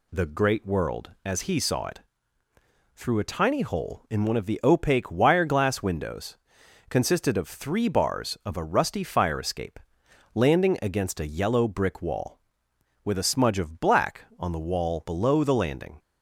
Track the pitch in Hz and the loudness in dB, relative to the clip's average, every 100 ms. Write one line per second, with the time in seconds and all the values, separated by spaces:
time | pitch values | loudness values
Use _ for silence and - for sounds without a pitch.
0 | _ 85 82 76 104 110 98 98 80 58 | _ -4 -4 2 2 2 0 0 0 -4
1 | - - - - - 165 - 69 50 - | -10 -12 -6 -4 -2 -2 -2 -4 -6 -12
2 | _ _ _ _ _ _ _ _ _ - | _ _ _ _ _ _ _ _ _ -8
3 | - 110 98 - 208 285 156 87 52 - | -2 0 0 0 2 2 -2 -2 -4 -10
4 | _ 107 107 113 95 107 127 165 151 127 | _ 0 2 0 0 2 4 4 4 0
5 | - 85 127 175 160 139 135 - 98 80 | 0 4 4 4 2 2 2 0 -2 -2
6 | 55 53 - - _ _ - - _ 127 | -6 -10 -14 -20 _ _ -20 -20 _ 0
7 | 120 180 - 98 85 - 135 202 233 117 | 2 2 2 0 -4 -10 -4 0 2 2
8 | 73 50 - - - 90 80 98 165 104 | 0 -2 -8 -8 -8 -6 0 0 0 -4
9 | 92 - 92 69 - - 55 - - _ | -2 0 2 0 -6 -8 -12 -14 -20 _
10 | _ _ _ 107 131 170 190 180 104 98 | _ _ _ 2 4 6 4 2 -2 -2
11 | 92 - 76 78 101 120 117 92 95 - | -2 -4 -6 -2 0 2 0 0 -2 -2
12 | 85 55 50 _ _ _ _ _ _ _ | -6 -6 -8 _ _ _ _ _ _ _
13 | - 95 92 - 123 98 80 82 185 240 | -4 -2 0 2 2 2 -4 -2 2 2
14 | - - - - 87 165 82 90 85 82 | 0 -8 -20 -8 -6 -4 -4 -2 -2 -4
15 | 80 85 117 156 143 127 82 65 - 76 | -6 -2 2 2 2 0 0 -4 -14 -18
16 | _ _ | _ _